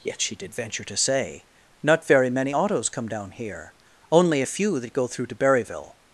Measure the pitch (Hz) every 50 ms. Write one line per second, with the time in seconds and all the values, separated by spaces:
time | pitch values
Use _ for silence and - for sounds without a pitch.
0 | _ 113 - - - - 113 - - 92 - - 117 110 - - - - 101 -
1 | - - 135 135 113 82 73 - _ _ _ _ _ _ _ _ - 147 160 160
2 | - - 147 135 127 127 123 131 131 139 143 147 180 208 202 135 110 - - 135
3 | 117 107 113 107 101 98 98 - 120 107 90 80 80 - _ _ _ _ _ _
4 | _ _ 160 170 180 170 156 139 127 - - - 196 214 180 131 117 113 _ 135
5 | 127 120 - - 123 117 117 - 135 135 135 123 107 - 87 76 73 78 - _
6 | _ _